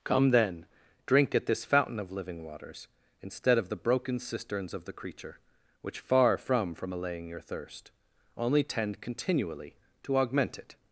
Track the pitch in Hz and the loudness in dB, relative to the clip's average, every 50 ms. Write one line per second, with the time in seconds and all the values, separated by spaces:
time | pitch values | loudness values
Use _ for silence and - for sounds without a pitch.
0 | _ - 143 131 135 135 120 120 110 98 87 82 82 _ _ _ _ _ _ _ | _ 2 4 4 6 6 6 6 4 4 -2 -8 -14 _ _ _ _ _ _ _
1 | _ - 127 139 143 - - 117 - - 113 - - - 139 143 - - 120 110 | _ 4 4 4 4 4 2 0 2 2 -2 -2 0 2 2 2 2 2 -4 -6
2 | 101 90 95 98 87 90 87 82 80 80 76 76 - 80 78 - - _ _ _ | -6 -6 -6 -6 -6 -6 -8 -8 -10 -10 -12 -12 -14 -14 -16 -16 -20 _ _ _
3 | _ _ _ _ - 101 - - - 127 123 117 98 90 107 87 - 117 123 127 | _ _ _ _ -14 -12 -12 -2 2 4 4 4 2 -2 -8 -2 2 2 2 2
4 | - - 123 123 - - - 110 - - 104 98 95 87 - 92 82 - - - | 2 -2 -4 -4 -4 -6 -6 -8 -6 -4 -4 -4 -4 -6 -8 -8 -8 -10 -12 -8
5 | - 92 - - - 80 80 _ _ _ _ _ _ _ _ _ - - - - | -10 -10 -10 -10 -14 -14 -14 _ _ _ _ _ _ _ _ _ -10 -8 -8 -10
6 | - - 131 131 127 117 101 - - - 131 117 101 87 82 - - 92 90 90 | -2 2 4 6 6 6 4 2 0 0 0 2 2 -2 -4 -6 -8 -6 -6 -4
7 | 90 90 87 85 85 85 85 82 - - 95 80 73 - - - _ - _ _ | -4 -4 -4 -6 -8 -8 -10 -12 -8 -8 -8 -8 -8 -10 -16 -20 _ -20 _ _
8 | _ _ _ _ _ _ _ - 117 123 143 147 139 - - 117 110 104 101 - | _ _ _ _ _ _ _ -4 -2 2 2 2 0 0 -2 -2 -2 -2 -4 -6
9 | - 123 120 - - - 180 143 101 85 78 71 76 73 _ _ _ _ _ _ | -8 -8 -8 -4 -2 0 0 0 0 -2 -4 -8 -10 -14 _ _ _ _ _ _
10 | - - 135 135 131 120 123 143 120 90 - - - - - _ _ _ | -6 0 0 2 2 2 2 0 0 0 -4 -12 -16 -18 -20 _ _ _